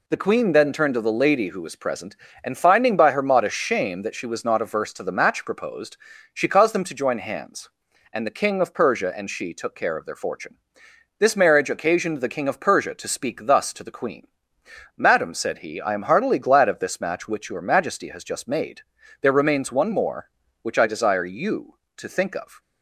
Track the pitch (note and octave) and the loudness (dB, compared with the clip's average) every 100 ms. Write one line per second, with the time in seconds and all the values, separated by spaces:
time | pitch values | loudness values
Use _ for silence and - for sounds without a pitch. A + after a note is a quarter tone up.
0 | _ D3+ F#3 A#3 A3+ D3+ D3 C3 D3 B2 | _ -4 2 2 4 4 4 2 0 0
1 | A2 A2 C#3+ C#3+ F#2 F#2+ D#2+ - F2+ C#2+ | 0 2 2 2 -2 -6 -12 -8 -6 -6
2 | F2 - - - - B2+ F3 G3+ B3+ F3+ | -10 -18 -20 -12 -10 2 4 6 4 6
3 | D#3 C3+ C3+ B2+ G#2 - - A3+ A#2 F2+ | 6 4 4 4 4 -4 -2 -2 -2 -4
4 | G2+ - A#2+ A2+ A#2 A2 G#2+ G#2+ G#2 - | -8 -8 -8 -4 0 0 0 -2 -4 -6
5 | F#2 F#2+ F3+ A#3 - G2+ D#2 B1 A2 - | -6 0 0 0 -10 -8 -8 -10 -12 -16
6 | - - _ - - F#3+ A3 G#3 F3+ C3 | -20 -20 _ -6 2 4 4 2 -6 -2
7 | C3+ A#2 G2+ F2 A#1+ - - _ _ _ | -2 -2 -6 -8 -8 -16 -18 _ _ _
8 | _ - A2 - G#3 F#3+ F3 - D3+ G#2+ | _ -8 -8 -2 -2 0 -2 2 2 4
9 | F#2 F#2+ G2+ - F2+ E2 - - G2+ - | -2 -4 -8 -8 -8 -6 -10 -4 -4 -4
10 | D2 D2 F#2 C#2+ - _ _ _ - _ | -8 -8 -6 -8 -12 _ _ _ -20 _
11 | _ _ G#3+ G3+ F3 D3 C#3 A#2 D#3 E3+ | _ _ 0 4 6 6 2 -2 0 0
12 | E3+ D3+ A#2+ - C#3 - - F3+ F#2+ - | 0 -4 -4 -2 -4 -2 2 2 0 -10
13 | G2+ - B2+ - A2 B2+ - - G#2 - | -8 -4 -6 -6 2 4 2 -10 -16 -8
14 | A#2 D#2 _ _ _ _ _ - - - | -8 -8 _ _ _ _ _ -20 -20 0
15 | F#3+ B3 F2 E2 - D#2+ D#2+ E2+ - G#2 | 4 4 2 -4 -6 -6 -10 -6 -4 -4
16 | G2+ E3+ C4+ E3 B2+ C#3+ A2+ F2+ F#2 - | 4 4 4 0 4 6 6 2 -4 -4
17 | F2+ F2 - G#2+ - F#2 F#2 E3+ D3 - | -4 -6 -6 -8 -6 -8 0 0 0 -10
18 | D#2 F2+ - - - D3+ F2 - _ _ | -12 -14 -10 -10 -4 -4 -4 -10 _ _
19 | - - C#3 C3+ D3 C#3+ B2+ B2 F#3 F3 | -20 -12 -4 0 0 -2 -2 -4 -2 -2
20 | F2 A#1+ - _ _ _ A2+ C3+ A2+ G#2 | -4 -8 -16 _ _ _ -4 0 0 2
21 | A2 F#2+ F2+ G2 G3+ D2+ - _ _ - | 0 0 -2 -6 -6 -6 -8 _ _ -16
22 | A2 - F#3+ - - - _ _ | -8 -4 -4 -6 -12 -20 _ _